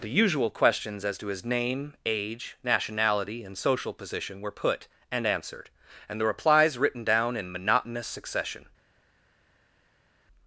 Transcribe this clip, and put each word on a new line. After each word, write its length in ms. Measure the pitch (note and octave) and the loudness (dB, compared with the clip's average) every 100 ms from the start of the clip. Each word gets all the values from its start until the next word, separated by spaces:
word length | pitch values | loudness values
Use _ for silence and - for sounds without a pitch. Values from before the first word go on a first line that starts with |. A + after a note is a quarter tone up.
The 80 | - | 0
usual 400 | E3 A3 D3+ A2+ | 2 4 4 0
questions 560 | - B2+ - A2 G#2 | 6 4 4 -6 -4
as 140 | G2+ F#2+ | -4 -4
to 100 | G2+ | -6
his 160 | F#2+ | -4
name, 500 | A2 B2 A#2+ C3 D3 - A#2 | -2 -2 0 -4 -8 -6 -4
age, 500 | A2 G#2 F2+ - - | -2 -4 -8 -12 -6
nationality, 800 | B2 A2 - G#2+ A2 G#2 G2+ A#2 | 0 0 0 0 2 2 -2 -8
and 140 | G2+ G2 | -10 -2
social 340 | C#3+ B2+ A2+ | 0 0 -2
position 480 | - F#2+ F#2 - G2 | -8 -6 -6 -6 -6
were 120 | G#2 | -8
put 360 | - C#3 F#2+ - _ _ | -2 -2 -2 -8 _ _
and 160 | B2 A2+ | -2 0
answered, 420 | F#2 - - - _ - - - | -2 -4 -14 -16 _ -20 -20 -10
and 140 | G#2+ | 0
the 40 | A2 | 0
replies 520 | G2+ D#3+ D3+ D#3 C3 | 2 4 6 6 4
written 260 | C3+ A#2+ | 0 0
down 320 | G#2+ A2 A#2+ A#2+ | 2 2 2 -2
in 160 | F#2 | -6
monotonous 560 | F2+ F#2+ A#2+ B2 A#2+ A2+ | -4 2 2 2 -8 -8
succession. 600 | - - G2 - - - _ _ _ _ _ _ _ _ _ _ _ _ _ _ _ _ _ | -10 -6 -6 -4 -10 -16 _ _ _ _ _ _ _ _ _ _ _ _ _ _ _ _ _